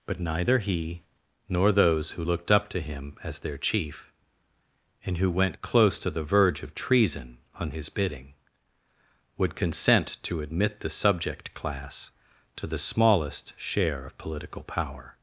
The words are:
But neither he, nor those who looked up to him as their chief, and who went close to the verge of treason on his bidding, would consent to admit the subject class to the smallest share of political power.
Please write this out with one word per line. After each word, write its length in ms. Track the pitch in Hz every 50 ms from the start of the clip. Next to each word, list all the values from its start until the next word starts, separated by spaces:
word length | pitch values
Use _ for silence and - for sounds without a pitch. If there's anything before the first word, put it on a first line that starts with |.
| _
But 140 | - 95 82
neither 400 | 87 82 80 85 87 101 131 120
he, 440 | 98 101 92 85 80 80 87 85 _ _ _ _ _ _ _ _ _
nor 240 | - 90 87 95 107
those 400 | 95 101 95 85 80 80 76 -
who 140 | - - 82
looked 280 | 85 87 82 - -
up 180 | 107 104 - -
to 120 | - 90
him 360 | 76 76 73 69 67 71 - - -
as 160 | 82 73 -
their 180 | - 78 71
chief, 540 | 71 - - - 107 80 73 71 - - _ _ _ _ _ _ _ _ _ _ _ _ _ _ _ _ _ _ _ _
and 120 | 95 90
who 140 | 82 95 92
went 300 | 85 90 95 92 - -
close 380 | - - - 120 110 101 - -
to 120 | - 90
the 120 | 76 80 78
verge 400 | 76 98 101 98 92 76 - -
of 120 | 73 _
treason 640 | - - - 131 127 113 85 - 67 62 62 60 - _ _ _ -
on 120 | - 76
his 180 | 71 80 76 -
bidding, 460 | _ - 98 87 71 65 67 69 - _ _ _ _ _ _ _ _ _ _ _ _ _ _ _ _ _ _ _ _
would 180 | - 95 90 -
consent 640 | - 95 85 80 - - - 120 101 85 - - _ -
to 180 | - 95 80
admit 400 | 76 73 80 85 101 110 - _
the 80 | - 80
subject 680 | - - - 104 98 87 - 80 71 - - - _
class 560 | - - 78 71 69 69 67 - - - - _ _ _ _ _ _ _ _ _
to 100 | - -
the 120 | 80 80 76
smallest 760 | - - - 113 113 113 104 87 76 73 - - - - -
share 480 | - - - - 104 92 80 73 67 65
of 120 | 65 -
political 460 | - - 80 78 76 - - - - -
power. 540 | - - 90 80 73 69 67 64 - - _